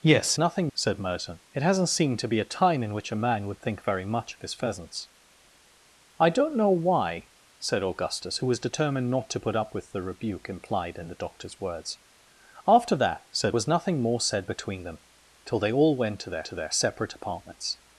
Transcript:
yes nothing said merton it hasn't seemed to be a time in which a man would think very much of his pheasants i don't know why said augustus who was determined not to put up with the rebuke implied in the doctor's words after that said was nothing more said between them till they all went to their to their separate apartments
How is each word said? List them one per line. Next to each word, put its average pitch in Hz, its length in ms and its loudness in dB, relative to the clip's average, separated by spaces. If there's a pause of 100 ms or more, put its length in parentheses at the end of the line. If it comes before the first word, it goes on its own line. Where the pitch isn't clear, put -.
yes 151 360 6
nothing 165 360 0
said 98 260 0
merton 90 440 -6 (100)
it 135 100 -4
hasn't 185 280 4
seemed 135 300 2
to 120 80 -4
be 113 120 2
a 104 60 0
time 165 360 2
in 107 120 -2
which 107 180 -4
a 110 80 -2
man 110 280 0
would 101 140 -8
think 110 220 -4
very 95 220 0
much 113 280 -4
of - 60 -20
his - 140 -10
pheasants - 560 -8 (1080)
i 165 120 6
don't 285 260 2
know 214 140 4
why 160 580 0 (320)
said 101 240 0
augustus 92 540 -4
who 131 80 -2
was 123 160 0
determined 135 480 0
not 131 220 -2
to - 100 -4
put 110 160 0
up 110 160 -2
with - 180 -8
the 98 100 -4
rebuke 92 460 -6
implied 87 500 -4
in 82 120 -10
the 87 100 -14
doctor's - 400 -10
words 85 400 -8 (680)
after 220 300 6
that 98 340 0
said - 260 0
was 117 120 2
nothing 160 360 2
more 117 180 0
said 98 260 -2
between 95 380 -6
them 85 140 -12 (480)
till 113 140 0
they 104 120 2
all 147 240 6
went 107 240 -2
to - 100 -10
their 80 160 -4
to - 100 -10
their 80 160 -6
separate - 440 0
apartments - 640 -8 (200)